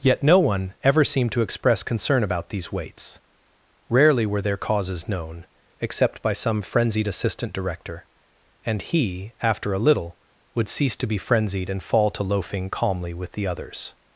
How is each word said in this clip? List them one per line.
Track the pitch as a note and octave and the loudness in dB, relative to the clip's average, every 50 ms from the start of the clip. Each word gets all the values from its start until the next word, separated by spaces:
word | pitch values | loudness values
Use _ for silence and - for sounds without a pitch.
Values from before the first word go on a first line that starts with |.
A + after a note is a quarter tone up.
Yet | - B2+ B2 - C#3 | 4 2 2 4 4
no | C#3+ F3 F#3+ | 6 6 6
one | E3+ A#2 G2+ F#2+ F#2+ F#2 - _ - | 6 2 0 -2 -2 -6 -8 _ 2
ever | C3+ C3+ D#3 C#3+ | 4 4 4 2
seemed | - - C3+ B2 A2+ - | 4 2 2 0 0 0
to | B2 A2+ | 0 0
express | - - - - B2+ A2+ - - | 0 -2 0 2 2 2 2 0
concern | - A#2+ G#2+ - - C#3+ B2+ A2 | -2 -2 -2 0 0 2 2 2
about | F#2 F#2 F2 - _ | 0 -2 -4 -4 _
these | - G2 E2+ - | -6 -6 -6 -4
waits. | - F2+ D#2+ - - - - - - - _ _ _ _ _ _ _ _ _ _ _ _ _ | -6 -6 -6 -6 -6 -6 -6 -6 -6 -10 _ _ _ _ _ _ _ _ _ _ _ _ _
Rarely | _ A2+ B2+ D3 D#3 C#3+ B2 A2 | _ 4 6 6 6 6 4 2
were | G#2 G2+ G2+ | 0 0 0
their | F#2+ G#2 G2+ | 0 0 -2
causes | - - - A2 G#2 F#2+ F2+ F2+ E2+ - | -2 0 0 0 0 0 -2 -4 -4 -4
known, | - G#2 F2+ D#2+ D#2+ E2 E2+ E2+ _ _ _ _ _ _ _ | -4 -4 -4 -6 -8 -12 -14 -14 _ _ _ _ _ _ _
except | - A2 - - C3 A#2 - - - | -4 -4 2 2 2 0 0 -4 -4
by | A2 G2+ | -2 -2
some | - - A#2+ G#2+ G#2+ G2+ | 0 0 0 0 0 -2
frenzied | - - A#2 A#2 A#2 G2+ G#2+ G#2 | 0 2 2 2 2 2 0 0
assistant | G#2 G2 - - A2+ - - B2 G#2 F#2 | 0 0 0 0 0 0 -2 -4 -6 -6
director, | G2 F#2 F2+ E2 - _ - E2+ E2+ - _ _ _ _ _ _ _ _ _ _ _ _ | -4 -4 -4 -6 -6 _ -12 -12 -12 -14 _ _ _ _ _ _ _ _ _ _ _ _
and | A#2 A2 G#2 | -4 -4 -4
he, | - - - E3+ B2+ F#2+ F2+ F2+ F#2+ A2+ _ _ - | -4 -2 0 0 0 0 -2 -6 -10 -12 _ _ 0
after | A2+ A2 - - G#2+ G2 | 0 0 0 -2 -2 -2
a | F#2+ | 2
little, | A2 D3 D3 G2+ E2+ E2+ - _ _ _ _ _ _ _ _ | 4 4 4 2 0 -8 -12 _ _ _ _ _ _ _ _
would | A#2+ A2 | -2 -2
cease | - - - C#3+ C3 - | 0 0 0 2 0 0
to | - - | -2 -2
be | G#2 G#2+ F#2+ | -2 -2 -4
frenzied | - - B2 A2 G#2+ G2 F#2+ F#2+ F#2 F#2 | 0 2 2 2 2 0 -2 -4 -4 -4
and | G2 G2 - | -6 -6 -4
fall | - - A2+ G#2+ G#2 | 0 2 2 2 2
to | - - G2+ | 0 -2 -2
loafing | F#2+ G2+ G2+ F2+ - - F#2+ F#2 F#2+ | -2 -2 -2 -2 -4 -6 -6 -6 -6
calmly | - - A#2+ G#2+ F#2+ F2+ F2 F2 E2+ | -4 -2 -2 -2 -2 -2 -4 -6 -6
with | F2 F#2 - - | -8 -8 -8 -6
the | G#2+ G2 | -4 -4
others. | F#2 F2+ E2 C#2+ - - - - - - _ _ _ _ | -4 -4 -6 -8 -8 -6 -6 -6 -6 -8 _ _ _ _